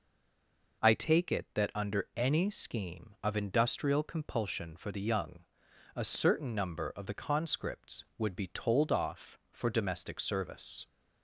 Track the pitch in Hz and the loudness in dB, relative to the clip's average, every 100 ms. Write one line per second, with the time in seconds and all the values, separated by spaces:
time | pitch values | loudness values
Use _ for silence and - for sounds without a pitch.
0 | _ _ _ _ _ _ _ _ 113 113 | _ _ _ _ _ _ _ _ 4 4
1 | - 165 - 92 - - 104 107 104 101 | 4 2 2 -4 -2 -2 -2 -2 -2 -2
2 | - - 127 156 196 - - 113 92 85 | -4 -2 0 2 0 -2 -2 -2 -4 -8
3 | - - 104 104 101 117 120 - 143 143 | -16 -6 -2 -2 0 2 2 2 0 0
4 | 151 165 - 120 101 - 85 82 104 98 | -2 -6 -2 -2 -2 -4 -8 -8 -6 -4
5 | 104 110 80 73 - _ _ - - - | 0 -2 -2 -12 -20 _ _ -20 -12 0
6 | 110 - 160 214 139 110 90 80 76 - | 6 8 8 4 0 -2 -2 -2 -6 -6
7 | 98 - - 147 165 - 78 - - - | -8 -8 -2 0 0 -2 -4 -8 -10 -12
8 | - - 107 92 95 - - 123 151 110 | -12 -4 -4 -2 -6 -2 2 2 2 0
9 | 80 85 - - _ - 120 110 98 87 | 0 -6 -18 -20 _ -4 -2 0 -2 -4
10 | - 92 - 98 82 82 - - - _ | -6 -2 0 0 -4 -6 -6 -6 -10 _
11 | _ _ | _ _